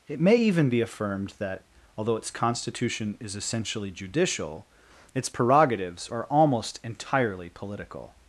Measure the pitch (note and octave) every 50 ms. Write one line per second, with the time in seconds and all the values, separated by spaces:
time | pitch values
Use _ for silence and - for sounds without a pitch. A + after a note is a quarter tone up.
0 | _ - D3 C3+ D#3+ F#3+ A#3 B3 A#3 A3 F#3 E3+ D3+ C3 A#2+ A#2 A2 - - -
1 | G#2+ G2+ G2 G2 G2 G2 - _ G#2 F#2+ F#2+ F#2+ _ _ _ - _ _ _ -
2 | A2 A#2 A2+ A2+ - - - - A#2+ A#2 A#2 - - B2 - - B2 A#2 - -
3 | A2 G#2 G2 - A2 G2+ G2 G#2 - - - A#2 G#2 - - A2+ G2+ G2 F2 -
4 | G2 F#2 F#2 D#3 F#3 F3+ - - F2+ D2+ D#2 D#2+ - _ _ _ _ _ - -
5 | - - _ C3 B2+ - - - B2 A#2+ C3+ D3 D#3+ C#3 A#2 G2 F#2 F2 F2 -
6 | - - A#2+ A#2 - - C#3+ D3+ D#3+ D3 B2+ A2+ G#2 - - - - A#2 A2 -
7 | - - - C3+ B2 G#2+ F#2+ F#2 F2 F2 _ - G#2 G2 G2+ G2 F2 - - C#2
8 | A#1 A1 _ _ _